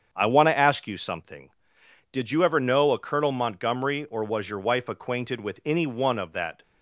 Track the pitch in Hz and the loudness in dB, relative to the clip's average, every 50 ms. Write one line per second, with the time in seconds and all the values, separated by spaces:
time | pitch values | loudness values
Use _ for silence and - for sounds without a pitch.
0 | _ _ _ 92 101 110 123 147 156 160 156 139 139 147 139 - - 113 101 87 | _ _ _ 0 0 4 6 6 6 6 6 6 4 4 4 2 -6 -8 -10 -8
1 | - - 87 85 - _ 78 71 67 65 _ _ _ _ _ _ _ _ - _ | -6 -8 -8 -8 -10 _ -18 -18 -18 -20 _ _ _ _ _ _ _ _ -20 _
2 | _ _ - 131 123 104 135 160 180 170 156 151 127 123 127 143 147 147 123 107 | _ _ -6 -6 -4 -2 2 2 2 4 2 2 2 2 4 4 4 4 2 0
3 | - - 143 147 151 143 135 123 120 117 101 90 - 113 120 127 131 139 143 143 | -2 -4 -2 0 0 0 0 -2 -4 -4 -4 -2 -2 -2 -2 0 -2 -4 -4 -4
4 | 147 - 110 110 110 104 110 107 98 95 107 98 92 113 123 127 120 - 107 _ | -8 -6 -6 -6 -4 -2 -4 -4 -4 -6 -8 -4 -2 0 0 0 -2 -6 -12 _
5 | - - 123 123 123 - 131 113 104 104 95 - _ 151 156 175 165 139 117 117 | -6 -6 -4 -4 -4 -6 -8 -6 -6 -8 -10 -8 _ -2 -2 -2 -2 -4 -4 -2
6 | 131 135 120 110 92 85 80 92 85 80 76 _ _ _ _ _ | 0 0 0 -2 -4 -6 -6 -6 -6 -6 -8 _ _ _ _ _